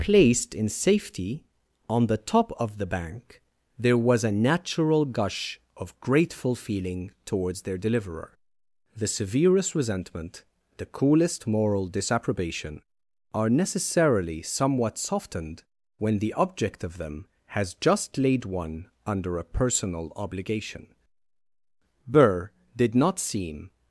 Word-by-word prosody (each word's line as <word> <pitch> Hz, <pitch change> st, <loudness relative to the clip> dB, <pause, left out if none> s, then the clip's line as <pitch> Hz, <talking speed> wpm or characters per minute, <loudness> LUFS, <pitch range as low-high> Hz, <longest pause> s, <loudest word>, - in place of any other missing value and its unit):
Placed 120 Hz, -, +6 dB
in 110 Hz, 0 st, -1 dB
safety 150 Hz, -, 0 dB, 0.4 s
on 120 Hz, +1 st, +3 dB
the 110 Hz, -1 st, +1 dB
top 225 Hz, -, +2 dB
of 105 Hz, -3 st, -4 dB
the 100 Hz, -, -4 dB
bank, 90 Hz, -3 st, -9 dB, 0.3 s
there 120 Hz, +1 st, +4 dB
was 120 Hz, 0 st, +4 dB
a 115 Hz, -, +1 dB
natural 155 Hz, +7 st, +2 dB
gush 115 Hz, -7 st, -3 dB, 0.2 s
of 95 Hz, -2 st, -12 dB
grateful 135 Hz, -2 st, +1 dB
feeling 95 Hz, -3 st, -6 dB
towards 90 Hz, -2 st, -3 dB
their 95 Hz, -1 st, -5 dB
deliverer. 100 Hz, -5 st, -4 dB, 0.6 s
The 110 Hz, -, -3 dB
severest 170 Hz, -, +2 dB
resentment, 95 Hz, -, -5 dB, 0.3 s
the -, -, -10 dB
coolest 165 Hz, +5 st, +2 dB
moral 105 Hz, -3 st, +1 dB
disapprobation, 90 Hz, -6 st, -3 dB, 0.5 s
are 110 Hz, +1 st, +1 dB
necessarily 150 Hz, -, +2 dB
somewhat 125 Hz, +2 st, 0 dB
softened 85 Hz, -, -5 dB, 0.4 s
when 110 Hz, 0 st, +1 dB
the 110 Hz, +2 st, -2 dB
object 175 Hz, -, -2 dB
of 90 Hz, 0 st, -8 dB
them 75 Hz, -3 st, -10 dB, 0.2 s
has 100 Hz, -4 st, -3 dB
just 200 Hz, +3 st, +1 dB
laid 130 Hz, -2 st, +2 dB
one 90 Hz, -3 st, -7 dB, 0.2 s
under 90 Hz, -4 st, -3 dB
a 85 Hz, -, -7 dB
personal 95 Hz, -, -1 dB
obligation. 100 Hz, +2 st, -7 dB, 1.2 s
Burr 90 Hz, +2 st, +6 dB, 0.3 s
did 120 Hz, -2 st, +2 dB
not 185 Hz, +10 st, +4 dB
seem 85 Hz, -9 st, -5 dB
110 Hz, 120 wpm, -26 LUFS, 95-135 Hz, 1.2 s, Placed